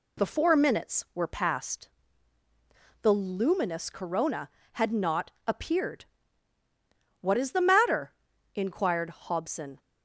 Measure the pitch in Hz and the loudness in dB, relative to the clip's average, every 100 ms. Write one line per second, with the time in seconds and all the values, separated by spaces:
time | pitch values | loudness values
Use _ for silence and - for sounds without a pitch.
0 | _ - 190 - 330 302 285 190 - - | _ -4 -2 0 4 4 4 2 -2 -8
1 | - - 170 - 175 135 - - - _ | -8 -6 -6 -2 -2 -2 -6 -12 -14 _
2 | _ _ _ _ _ _ _ _ _ _ | _ _ _ _ _ _ _ _ _ _
3 | 220 202 185 185 247 381 214 165 - - | 2 2 0 0 0 2 0 -4 -8 -10
4 | 180 185 302 160 143 _ _ - 220 220 | -4 -2 0 -2 -8 _ _ -2 0 0
5 | 180 160 - _ - 214 - 339 202 - | 0 0 -4 _ -6 -6 -2 -2 -2 -10
6 | - _ _ _ _ _ _ _ _ _ | -20 _ _ _ _ _ _ _ _ _
7 | _ _ 185 214 262 370 359 392 466 190 | _ _ 0 0 0 2 4 6 4 0
8 | 139 _ _ _ _ - 196 - 190 170 | -4 _ _ _ _ -4 -4 0 0 0
9 | 165 - - 165 160 - 143 139 _ _ | -2 -8 -4 -4 -4 -10 -10 -14 _ _